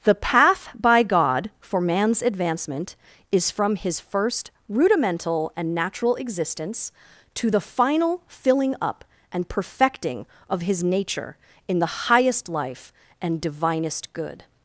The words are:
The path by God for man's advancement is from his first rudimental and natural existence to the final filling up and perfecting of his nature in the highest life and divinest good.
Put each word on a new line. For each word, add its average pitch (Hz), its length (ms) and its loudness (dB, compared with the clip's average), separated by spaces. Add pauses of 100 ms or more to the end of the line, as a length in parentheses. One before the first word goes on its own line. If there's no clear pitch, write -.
The 208 120 6
path 277 540 2 (100)
by 233 240 4
God 170 560 2
for - 200 -4
man's 190 440 0
advancement 170 720 -4 (360)
is 175 200 2
from 208 240 0
his 180 240 -4
first - 500 -4 (180)
rudimental 202 880 0
and 170 200 -2
natural 190 400 0
existence 185 760 -8 (440)
to 226 160 0
the 202 100 2
final 320 680 0
filling 269 540 0
up - 240 -4 (260)
and 175 180 -4
perfecting 175 760 -2 (240)
of 180 140 -2
his 175 200 -2
nature 180 540 -2 (320)
in 180 120 2
the - 300 -2
highest 247 380 2
life 139 460 -6 (260)
and 165 220 -2
divinest 160 720 -2
good. 156 300 -10 (200)